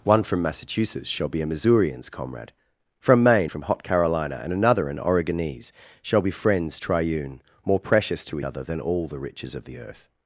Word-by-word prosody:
One 105 +1 +5
from 90 -4 -2
Massachusetts 110 +7 -3
shall - - -1
be 80 - -4
a 80 - -3
Missourian's 80 - +2
comrade, 65 -2 -11 0.5
From 130 -2 +6
Maine 115 -9 +5
from - - -9
hot - - -2
Carolina, 80 -6 0
and 90 +3 -5
another 110 -5 +3
an 70 +1 -7
Oregonese, 85 -3 -2 0.3
shall 105 -2 +3
be 95 - -1
friends 90 -5 0
triune, 80 -5 -2 0.2
More 95 -1 +2
precious 110 -2 +1
to - - -6
other - - -7
than 80 0 -6
all 85 0 -2
the 75 -2 -10
riches 65 -2 -10
of - - -11
the 65 - -14
earth. - - -16
85 Hz, 185 wpm, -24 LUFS, 75-100 Hz, 0.5 s, From